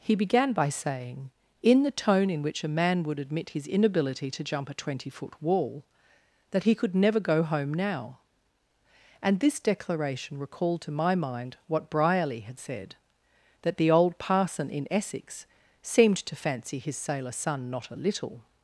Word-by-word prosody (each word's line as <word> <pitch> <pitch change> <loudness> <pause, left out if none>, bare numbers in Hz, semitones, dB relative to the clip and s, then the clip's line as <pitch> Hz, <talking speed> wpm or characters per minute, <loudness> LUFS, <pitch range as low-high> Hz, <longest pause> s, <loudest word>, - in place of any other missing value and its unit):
He 220 - +3
began 245 +6 +3
by 145 -11 +2
saying, 135 -2 -6 0.3
in 250 +4 +8
the 285 - +1
tone 195 -5 +3
in 155 -4 -3
which 150 +3 -4
a 155 -1 -3
man 175 +1 +3
would 150 -2 -4
admit 155 +3 -6
his 150 -2 -7
inability 160 -10 +1
to 155 - -6
jump 145 -2 -4
a 140 - -10
twenty 140 -2 -7
foot - - -13
wall, 155 -4 -1 0.6
that 190 - 0
he 225 +2 +6
could 225 -3 -2
never 215 +4 +5
go 160 -5 +2
home 150 -3 -2
now; 190 +6 -3 1.0
and 195 -1 +2
this 295 0 +3
declaration 155 - -3
recalled 170 +4 -3
to 155 - -9
my 160 +5 +1
mind 125 -8 -4
what 155 -2 -2
Brierly 155 -5 +2
had 125 +4 -15
said, 140 - -10 0.7
"that 170 - 0
the 160 -1 +4
old 170 +1 +6
parson 190 -6 0
in 145 -2 -6
Essex 195 +3 -4 0.4
seemed 225 -5 +6
to 165 -2 -6
fancy 140 -2 -4
his 140 +1 -6
sailor 130 -5 -5
son 135 -2 -3
not 125 -3 -7
a - - -13
little." 150 - -4
160 Hz, 175 wpm, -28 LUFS, 140-190 Hz, 1.0 s, in